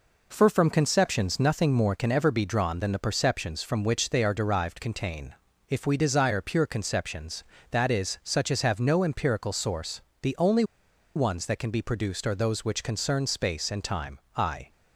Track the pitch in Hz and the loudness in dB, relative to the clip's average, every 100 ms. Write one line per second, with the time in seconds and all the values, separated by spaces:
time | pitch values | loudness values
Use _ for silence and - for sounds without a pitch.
0 | _ _ _ - 214 - 165 165 147 - | _ _ _ 4 4 6 4 4 4 2
1 | 185 - 92 - 135 156 160 127 107 95 | 2 0 -2 2 2 2 2 4 2 2
2 | 120 135 156 113 101 110 87 85 101 98 | 0 2 2 2 0 0 0 0 -2 0
3 | 110 - 135 - 90 87 - 117 104 120 | -2 0 0 0 -6 -8 -4 -2 0 0
4 | - 135 107 101 107 98 85 - 113 107 | 0 0 0 0 0 0 -2 -6 -8 -4
5 | 98 78 69 - _ _ _ 131 143 143 | -6 -6 -12 -16 _ _ _ -2 0 2
6 | 151 139 131 104 - 165 151 117 - 98 | 2 4 2 0 0 0 0 -2 -2 -2
7 | - 80 78 - - - - 120 127 110 | -4 -10 -10 -12 -14 -20 -4 -2 2 0
8 | 95 - - 143 - 139 127 101 123 170 | 0 -6 -2 -2 0 0 0 2 2 2
9 | 180 - 143 110 104 - - 82 80 - | 0 0 -2 0 -2 -4 -4 -4 -6 -12
10 | _ _ 135 - 180 226 220 _ _ _ | _ _ -4 2 2 4 0 _ _ _
11 | _ 156 120 87 - 110 113 113 - 113 | _ 0 0 0 -4 -2 -2 -2 -2 -2
12 | 104 90 117 98 113 110 110 104 - 107 | -2 -2 -4 0 0 0 -2 -4 -4 -4
13 | - 139 135 - 101 80 - 104 - 92 | -2 0 -2 -2 -2 -2 -4 -4 -4 -4
14 | 71 67 _ - 90 67 - _ _ | -6 -12 _ -2 -2 -4 -12 _ _